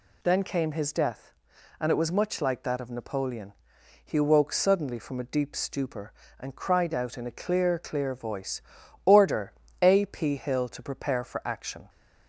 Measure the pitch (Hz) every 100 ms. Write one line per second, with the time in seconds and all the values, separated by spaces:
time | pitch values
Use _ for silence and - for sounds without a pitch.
0 | _ _ 175 185 190 180 160 151 147 -
1 | 139 110 - _ _ - - - 160 143
2 | 160 185 208 - 139 127 131 123 123 120
3 | - 139 131 120 101 - _ _ - -
4 | _ 151 147 151 147 - 190 190 143 120
5 | - 127 123 147 143 - - 139 131 113
6 | 101 _ - - 135 - - 180 170 143
7 | 123 123 120 - - 180 180 170 - 147
8 | 139 127 113 101 - - - - - -
9 | - 202 190 117 101 - - - 180 196
10 | 202 - 151 139 - 131 123 - 127 135
11 | - 127 123 - 120 113 - - - _
12 | _ _